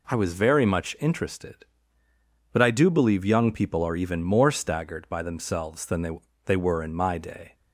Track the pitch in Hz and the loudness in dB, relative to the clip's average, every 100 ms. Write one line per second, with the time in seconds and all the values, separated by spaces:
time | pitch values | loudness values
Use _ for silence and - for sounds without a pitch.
0 | - 123 95 87 110 147 113 90 - - | -2 0 0 2 4 4 4 2 -2 -4
1 | 147 170 - - - - - _ _ _ | -2 -2 -6 -8 -18 -20 -20 _ _ _
2 | _ _ _ _ _ 120 120 117 175 160 | _ _ _ _ _ 2 4 4 4 4
3 | 117 98 95 110 117 107 101 82 85 85 | 4 2 2 2 2 0 -2 0 -2 -2
4 | 90 85 87 107 143 143 - 80 80 80 | -2 -4 0 4 4 2 -4 -6 -6 -14
5 | - 85 85 82 - 87 80 80 - 87 | -8 -8 -6 -10 -6 -6 -6 -12 -6 -4
6 | 85 82 _ _ - 95 90 82 80 82 | -4 -8 _ _ -2 0 2 -2 -4 -2
7 | 92 85 - - 85 _ _ | -2 -2 -8 -16 -20 _ _